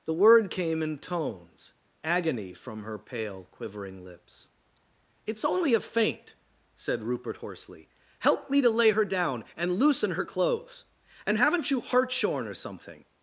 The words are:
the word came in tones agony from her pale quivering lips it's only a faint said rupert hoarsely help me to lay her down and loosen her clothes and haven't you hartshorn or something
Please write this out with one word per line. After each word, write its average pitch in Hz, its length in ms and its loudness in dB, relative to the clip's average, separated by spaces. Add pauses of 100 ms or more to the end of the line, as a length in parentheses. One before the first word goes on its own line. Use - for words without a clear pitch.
the 160 80 -2
word 208 360 8
came 160 320 -2
in 156 160 -2
tones 120 760 -6 (300)
agony 156 500 -2
from 107 300 -10
her 107 140 -6
pale 101 540 -8
quivering 101 520 -10
lips - 440 -16 (800)
it's 220 180 -4
only 349 280 4
a 220 60 4
faint - 560 -2 (380)
said 120 300 -2
rupert 120 340 -2
hoarsely 92 520 -12 (300)
help - 300 2
me 285 120 4
to 247 80 6
lay 226 220 4
her 208 160 4
down 160 380 0 (140)
and 180 220 0
loosen 254 320 4
her 170 140 -4
clothes 156 600 -2 (400)
and 220 120 0
haven't 294 320 2
you 269 120 0
hartshorn 202 680 0
or 101 60 -6
something 87 520 -10 (180)